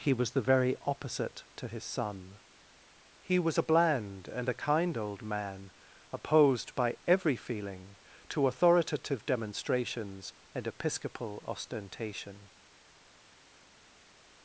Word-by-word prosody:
He 140 - +4
was 125 -1 0
the 135 - +2
very 130 +1 +4
opposite 140 -2 -3
to - - -6
his - - -8
son; 100 -1 -5 0.8
he 180 0 +2
was 165 -3 +2
a - - +4
bland 140 - +3
and 125 0 -3
a 125 - -3
kind 160 +4 +2
old 105 -2 -5
man, 100 -3 -6 0.4
opposed 145 -5 +4
by 120 -2 +1
every 175 -6 +4
feeling 100 -4 -8 0.3
to 140 -3 +3
authoritative 155 -3 +3
demonstrations 110 -4 -2 0.2
and - - -5
episcopal 105 -3 -4
ostentation. 100 -1 -7
120 Hz, 110 wpm, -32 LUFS, 100-140 Hz, 0.8 s, He